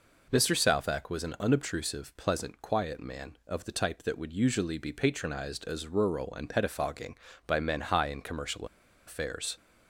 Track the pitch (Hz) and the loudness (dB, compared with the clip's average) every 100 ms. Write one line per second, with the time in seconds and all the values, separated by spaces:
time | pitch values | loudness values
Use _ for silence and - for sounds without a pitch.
0 | _ _ - 123 - 170 - 73 - 78 | _ _ 2 4 4 6 6 4 2 -2
1 | - 85 82 - 107 139 - 82 - 71 | -2 -4 -4 0 4 4 2 -4 -4 -6
2 | 67 - - 85 - - - 107 85 71 | -10 -2 0 0 -2 -12 0 0 0 -6
3 | 65 67 69 - - 85 - - 90 - | -8 -10 -12 -14 -6 -6 -4 -2 -2 0
4 | - - 80 87 127 117 85 78 73 71 | -4 -4 -4 2 4 4 0 -2 -4 2
5 | 139 143 82 69 69 69 - 80 78 92 | 0 2 -4 -4 -4 -6 -6 -6 0 2
6 | 104 73 67 - - - - - 73 - | 2 2 -4 -6 -2 0 0 0 -2 -2
7 | - - - - - 78 78 76 69 87 | -10 -12 -20 -20 0 2 2 0 2 2
8 | 73 69 - 80 71 - - _ _ _ | 2 -4 -6 -6 -4 -6 -8 _ _ _
9 | - - 76 - - - _ _ | -14 -6 -4 -4 -8 -8 _ _